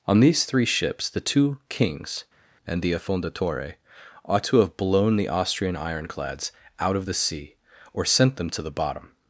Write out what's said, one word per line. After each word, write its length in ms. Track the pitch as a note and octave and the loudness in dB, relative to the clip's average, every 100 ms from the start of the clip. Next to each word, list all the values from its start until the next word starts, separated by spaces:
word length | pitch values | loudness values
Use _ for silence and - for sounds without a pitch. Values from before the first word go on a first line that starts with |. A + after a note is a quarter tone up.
| - | 4
On 120 | G2+ | 6
these 260 | C#3 E3 | 6 4
three 200 | - C3 | 0 0
ships, 440 | A#2 - D2+ - - | 0 0 -2 -4 -6
the 120 | - | -4
two 380 | - C#3 C#3+ C#3 _ | 0 2 2 -2 _
"Kings" 560 | - G#2 - - - - _ _ _ | -2 -2 -2 -10 -12 -14 _ _ _
and 160 | - E2+ | -6 -2
the 100 | F2 | 0
"Affondatore," 840 | E2+ - F#2+ E2 - F2+ C2+ C#2 - _ - - - | -2 -2 -4 -4 -4 -2 -2 -8 -14 _ -20 -20 -20
ought 180 | - G2+ | 0 0
to 120 | - B2 | 4 4
have 180 | F#2 | 4
blown 400 | - F#2+ F#2+ G#2+ | 0 2 4 4
the 140 | G#2+ G2 | 2 0
Austrian 480 | F2 F2+ - F#2+ E2 | 0 -2 -2 -4 -4
ironclads 760 | D#2+ D#2+ D#2 - C#2 C2+ - _ - - | -6 -6 -8 -8 -8 -8 -12 _ -20 -4
out 160 | F2+ G2 | -2 0
of 100 | F#2 | -2
the 80 | |
sea 400 | F2 - D#2+ C#2+ _ _ - - | -4 -4 -6 -14 _ _ -20 -10
or 100 | - | -4
sent 320 | E2+ - C3 C3+ | 0 4 4 2
them 140 | E2+ | -6
to 140 | - | -6
the 80 | D#2 | -8
bottom. 400 | D2 D2+ C2+ - _ | -4 -4 -6 -14 _